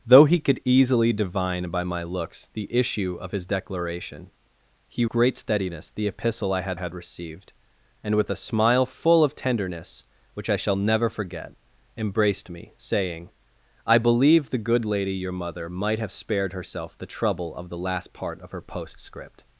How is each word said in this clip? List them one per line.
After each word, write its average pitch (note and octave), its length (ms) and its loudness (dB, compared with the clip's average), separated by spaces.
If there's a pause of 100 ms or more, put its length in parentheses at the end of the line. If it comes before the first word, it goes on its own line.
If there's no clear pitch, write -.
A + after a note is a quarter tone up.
Though C3 200 12
he D#3+ 140 4
could - 260 2
easily B2+ 480 4
divine F#2 560 -2
by F2+ 140 -2
my F2 200 -4
looks E2+ 500 -6
the G#2+ 200 -6
issue G2 480 -2
of F#2 100 -8
his F#2+ 140 -4
declaration, F2 840 -6 (580)
he A#2+ 200 0
great A#2+ 260 2
steadiness F#2 580 -2
the G#2+ 140 -2
epistle G2+ 460 -2
I F#2 80 0
had F2+ 180 -6
had F2 180 -8
received; F2 600 -12 (500)
and G#2+ 100 0
with G#2 160 2
a F#2+ 60 0
smile A#2+ 500 2
full E3 380 4
of C#3 100 2
tenderness, F#2+ 720 -4 (320)
which G#2 160 -4
I G2+ 40 4
shall G2 200 0
never A2 340 2
forget, F2 440 -8 (440)
embraced G#2 500 0
me, E2+ 300 -14
saying, F2 540 -4 (560)
"I A#2 100 6
believe C3 540 4
the B2 80 -2
good A#2 260 0
lady G2 280 -2
your F#2 180 -4
mother F2 360 -6
might G#2 300 -2
have A2 140 -4
spared G2 420 -2
herself F2 420 -8
the - 140 -12
trouble F2 460 -2
of F2 140 -10
the F2 80 -8
last F#2 360 -4
part F2 280 -8
of F#2 100 -14
her F2+ 100 -8
postscript. - 840 -12 (140)